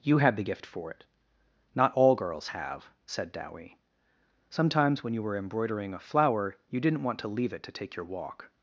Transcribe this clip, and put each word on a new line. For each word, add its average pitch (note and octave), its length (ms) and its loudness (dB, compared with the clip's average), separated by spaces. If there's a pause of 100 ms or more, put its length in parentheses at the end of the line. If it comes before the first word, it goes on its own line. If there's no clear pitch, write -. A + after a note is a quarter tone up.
"You D3 140 4
had C#3 180 6
the G2+ 80 -2
gift F#2+ 240 -4
for E2 260 -10
it. - 140 -18 (680)
Not C3 180 4
all C3 240 8
girls E2+ 320 -6
have," C3+ 440 -10 (160)
said E2+ 260 -8
Dowie. E2 460 -12 (720)
"Sometimes D3+ 520 2
when A#2 120 -4
you A2+ 80 -2
were G#2 140 -2
embroidering G2+ 580 -4
a F2 40 -10
flower A2+ 580 0 (140)
you B2+ 100 -2
didn't D3+ 220 2
want B2 180 -2
to - 80 -6
leave G#2+ 240 -2
it F2 120 -10
to - 80 -14
take - 240 -10
your F2+ 80 -6
walk." F#2 460 -10 (140)